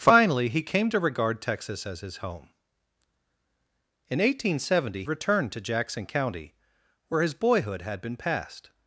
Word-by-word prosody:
Finally 155 - +8
he 160 +7 0
came 195 +8 +2
to 215 -2 +2
regard 115 - 0
Texas 105 -3 -4
as 95 -4 -8
his 95 -2 -10
home. 85 -3 -10 1.6
In - - -2
eighteen 220 - +2
seventy 125 - 0
returned 190 - 0
to 115 - -8
Jackson 115 +3 -3
county, 125 - -3 0.6
where 160 -1 +1
his 170 -4 +1
boyhood 175 - +2
had 100 +1 -7
been 120 +1 -7
passed. - - -4
130 Hz, 150 wpm, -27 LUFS, -, 1.6 s, Finally